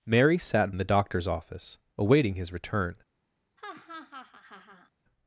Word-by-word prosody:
Mary 130 +10 +5
sat 105 - 0
in 95 - -10
the 95 - -2
doctor's 100 -3 0
office - - -8 0.2
awaiting 105 -2 +3
his 90 -1 -9
return. 90 0 -5
100 Hz, 105 wpm, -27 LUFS, 90-115 Hz, 0.2 s, Mary